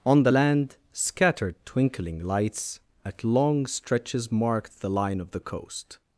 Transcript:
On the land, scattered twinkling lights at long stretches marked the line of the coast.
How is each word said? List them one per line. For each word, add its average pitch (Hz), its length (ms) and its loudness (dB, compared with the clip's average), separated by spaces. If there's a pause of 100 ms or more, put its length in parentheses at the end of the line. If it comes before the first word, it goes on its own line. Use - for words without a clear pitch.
On 139 200 6
the 123 80 4
land, 143 480 2 (160)
scattered - 720 0
twinkling 87 600 -2
lights 101 540 -2 (260)
at - 200 -10
long 139 420 2
stretches 120 640 -4
marked 113 500 -2
the 101 80 -6
line 98 300 -2
of 90 140 -10
the 90 80 -6
coast. - 580 -12 (200)